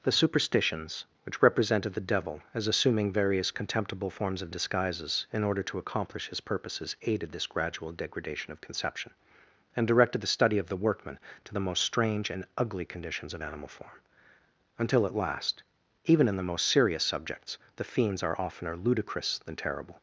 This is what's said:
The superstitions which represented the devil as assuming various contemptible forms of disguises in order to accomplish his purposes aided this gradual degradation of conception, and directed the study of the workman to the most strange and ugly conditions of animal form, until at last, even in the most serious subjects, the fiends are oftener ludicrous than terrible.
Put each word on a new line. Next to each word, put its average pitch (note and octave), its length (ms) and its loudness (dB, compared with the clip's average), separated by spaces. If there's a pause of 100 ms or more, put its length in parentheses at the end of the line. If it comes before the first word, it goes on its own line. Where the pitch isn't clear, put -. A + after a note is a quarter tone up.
The C3+ 80 2
superstitions G2+ 920 2 (200)
which - 180 2
represented A2 500 6
the G#2 80 -2
devil F#2 400 -2 (140)
as A2 120 -2
assuming A2 440 4
various G2 400 2
contemptible G2+ 580 -4
forms F#2+ 320 -2
of F2 80 -6
disguises F2 800 -2
in G#2+ 120 0
order G2+ 180 2
to - 160 -4
accomplish - 520 -4
his E2+ 120 -8
purposes - 640 -6
aided F#2+ 300 -2
this D#2+ 120 -4
gradual E2 460 -4
degradation D#2 600 -8
of D#2 100 -14
conception, - 500 -8 (640)
and A#2+ 100 2
directed A#2 360 6
the - 60 -6
study A2 300 4
of F#2 120 0
the G2 60 0
workman F#2+ 440 -2 (240)
to - 100 -16
the G2+ 60 -2
most F#2 240 0
strange G#2+ 480 0
and F#2 140 -6 (120)
ugly G#2 280 -2
conditions E2 460 -8
of D#2 120 -8
animal D2+ 260 -8
form, - 240 -18 (880)
until A#2 260 4
at F#2+ 120 -2
last, D#2+ 460 -2 (420)
even D3+ 240 6
in G2 80 0
the F#2 60 0
most F2 260 -2
serious G#2 340 4
subjects, - 540 -6 (180)
the - 80 -6
fiends G#2 400 0
are E2+ 180 0
oftener E2+ 360 -4
ludicrous G#2+ 640 -2
than D#2+ 160 -10
terrible. C#2+ 460 -6